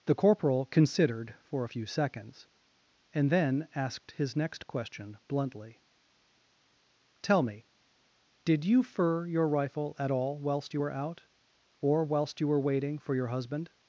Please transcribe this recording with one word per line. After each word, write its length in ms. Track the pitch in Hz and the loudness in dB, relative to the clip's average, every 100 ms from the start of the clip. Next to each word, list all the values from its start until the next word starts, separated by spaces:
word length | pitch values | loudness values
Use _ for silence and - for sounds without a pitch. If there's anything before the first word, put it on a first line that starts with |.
The 100 | - | 0
corporal 500 | 143 196 208 147 131 | 4 4 4 2 0
considered 680 | 135 - 147 - 147 113 113 - | 2 4 4 4 2 2 -10 -14
for 200 | _ 139 | _ -4
a 60 | 120 | -4
few 180 | 120 | -6
seconds, 640 | 107 - 147 113 107 - - _ _ _ _ _ _ | -6 -2 -2 -4 -16 -20 -20 _ _ _ _ _ _
and 160 | 156 143 | 0 2
then 380 | 175 147 135 160 | 4 2 0 -2
asked 360 | 147 131 - - | -4 -4 -6 -16
his 240 | - 139 | -6 -2
next 300 | 120 156 - | -2 -4 -6
question 520 | - 131 110 - 104 104 - | -8 -8 -8 -12 -14 -16 -6
bluntly. 540 | 139 135 110 110 113 _ _ _ _ _ _ _ _ _ _ _ _ _ _ | -4 -4 -8 -18 -20 _ _ _ _ _ _ _ _ _ _ _ _ _ _
"Tell 220 | - 196 | 2 2
me, 220 | 123 104 _ _ _ _ _ _ _ _ | 2 -4 _ _ _ _ _ _ _ _
did 180 | - 156 | 0 0
you 180 | 165 247 | 4 2
fur 440 | 247 - 170 165 | 2 0 0 0
your 220 | 170 165 160 | -2 0 2
rifle 480 | 147 143 - 147 - | 2 0 -4 -6 -4
at 120 | 135 | -2
all 260 | 131 131 147 | 0 -2 -4
whilst 360 | 143 143 - | -2 -2 -4
you 100 | 147 | -4
were 120 | 143 | -4
out, 320 | 135 147 170 _ _ _ _ _ _ | -4 -6 -10 _ _ _ _ _ _
or 220 | 143 156 | 2 2
whilst 380 | 156 147 147 - | 2 0 0 -2
you 60 | 147 | 0
were 120 | 147 | 2
waiting 400 | 139 139 143 147 | 2 0 -2 -6
for 160 | - | -2
your 140 | 131 123 | -2 0
husband?" 420 | 127 123 147 165 _ | -4 -4 -8 -8 _